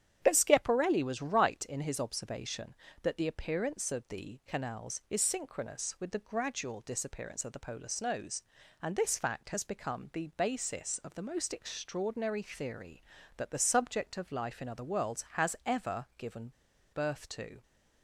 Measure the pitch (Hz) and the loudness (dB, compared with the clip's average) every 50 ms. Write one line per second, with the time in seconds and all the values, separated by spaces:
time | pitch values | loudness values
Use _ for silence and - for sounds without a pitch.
0 | _ _ _ _ - - 330 - - - 294 269 - - 233 247 294 381 320 175 | _ _ _ _ 4 6 6 8 8 10 8 8 8 4 4 4 6 6 6 4
1 | 135 127 131 120 143 147 190 226 190 120 - _ - - 139 135 147 156 139 - | 4 2 0 -2 -2 4 8 8 8 8 6 _ -8 -6 -4 -2 0 0 0 0
2 | 123 117 - - - - 113 120 123 - - - - - - _ - - - - | -2 -2 -4 -8 -6 -4 -6 -6 -4 -6 -6 -6 -8 -10 -12 _ -20 -20 -20 -2
3 | - 165 - - 160 156 - - - - 160 175 214 285 294 - - - 139 123 | -2 -2 0 2 0 0 0 -2 -2 0 0 0 0 -2 -2 -2 -4 -2 -2 -4
4 | - _ 110 95 101 104 113 135 _ - - 139 131 120 113 110 117 120 - - | -4 _ -8 -8 -8 -8 -12 -14 _ -4 -2 -2 -2 -2 -4 -6 -6 -8 -8 -8
5 | _ _ 208 208 - - - 370 311 - - - - - - - - - - _ | _ _ 0 2 2 2 2 0 -4 -6 -6 -6 -6 -6 -6 -6 -6 -6 -4 _
6 | 185 180 - 208 _ - 220 226 247 277 247 - - 127 113 104 - - 165 - | -6 -4 -4 -6 _ -2 -2 0 0 0 -2 -4 -4 -4 -6 -6 -6 -4 -4 -4
7 | - 135 - - 120 - - - - 120 - - - - 117 - - - - - | -4 -6 -6 -8 -8 -6 -6 -6 -6 -6 -8 -8 -8 -8 -8 -8 -6 -6 -4 -2
8 | 220 247 202 110 - - - - _ _ _ - - - - _ - 160 196 285 | -2 -2 -2 -2 -4 -6 -8 -8 _ _ _ -20 -20 -20 -12 _ -4 -2 2 2
9 | 440 - - - - 127 113 - - - - - - - - - - 139 123 123 | 2 2 2 2 2 0 -2 -2 -6 -6 -4 -4 -4 -4 -6 -4 -4 -4 -4 -4
10 | - 143 - 165 165 156 _ - 175 220 262 240 - - - - - - - - | -6 -6 -6 -6 -6 -4 _ 2 2 2 2 0 -2 -4 -4 -4 -4 -4 -4 -4
11 | - - - - 185 254 339 349 - - - - - - - - - - - 180 | -6 -8 -8 -8 -6 -4 -2 -2 -2 -2 -4 -6 -6 -8 -8 -8 -8 -4 -2 0
12 | 190 220 226 233 226 220 214 208 202 - - - 147 123 117 104 95 85 80 - | 0 0 0 0 -2 0 0 -2 -4 -6 -6 -4 -4 -4 -4 -6 -10 -14 -16 -18
13 | - - - - - - - - 120 - - 135 - - - 247 247 - - 220 | -20 -20 -20 -20 -20 -20 -6 -6 -4 -4 0 2 4 6 6 6 4 4 -2 -2
14 | - _ - 196 180 - 143 123 117 120 - - 135 123 117 120 123 143 196 202 | -2 _ -6 -8 -6 -4 -2 -2 -2 -2 -4 -6 -6 -6 -6 -6 -4 0 0 2
15 | 127 107 117 - - - - - 160 170 - - _ - 247 247 - 113 92 110 | 2 2 -2 -4 -6 -4 2 2 2 2 2 -2 _ 0 0 0 0 -2 -2 -2
16 | 131 _ _ - 123 117 - 117 113 120 - _ _ _ _ _ _ _ _ 151 | -4 _ _ -8 -8 -6 -6 -6 -10 -10 -12 _ _ _ _ _ _ _ _ -2
17 | 147 151 143 - - - - - 117 110 - 123 _ _ _ _ _ _ _ _ | 0 0 -2 -4 -8 -12 -8 -8 -8 -8 -10 -16 _ _ _ _ _ _ _ _